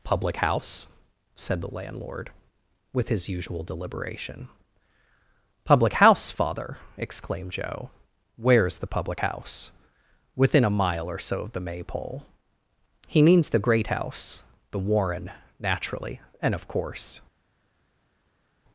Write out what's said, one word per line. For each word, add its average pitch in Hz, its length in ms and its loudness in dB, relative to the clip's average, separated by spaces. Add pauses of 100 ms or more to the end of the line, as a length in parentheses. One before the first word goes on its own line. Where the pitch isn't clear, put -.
'Public 92 340 0
house?' - 500 0 (480)
said - 260 0
the - 120 -8
landlord, 101 580 -10 (640)
with 123 160 0
his 104 200 -2
usual 87 340 -4
deliberation. 90 840 -8 (1160)
'Public 120 300 4
house, - 380 6
father!' - 460 -4 (200)
exclaimed 92 540 -4
Joe, - 400 -8 (440)
'where's 117 440 4
the - 80 -6
public 90 340 -4
house - 520 -2 (640)
within 131 280 4
a 107 80 4
mile 87 400 0
or 87 80 -4
so 95 220 -2
of 95 120 -8
the 92 60 -6
Maypole? 87 640 -8 (840)
He 156 120 6
means 170 280 8
the 117 100 2
great 113 300 2
house - 540 -4 (280)
the 101 80 -4
Warren 95 520 0 (280)
naturally 104 600 -4 (200)
and 120 140 0
of - 140 -8
course. - 520 -4 (1500)